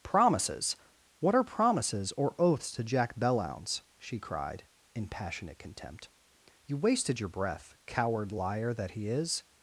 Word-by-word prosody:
"Promises! - - +4 0.4
What - - +4
are 260 - +8
promises 215 - +2
or 140 +1 0
oaths 170 -6 +4
to 120 - -5
Jack 120 +1 0
Belllounds?" 120 -5 0 0.2
she - - -8
cried, 70 0 -6 0.3
in 110 -3 -5
passionate - - -8
contempt. - - -14 0.6
"You 145 - -4
wasted 225 - +3
your 100 -3 -4
breath. 85 - -5
Coward 115 -3 0
liar 105 +4 -2
that 95 -5 -6
he 105 +1 -6
is!" 155 +8 0
120 Hz, 145 wpm, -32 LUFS, 105-145 Hz, 0.6 s, are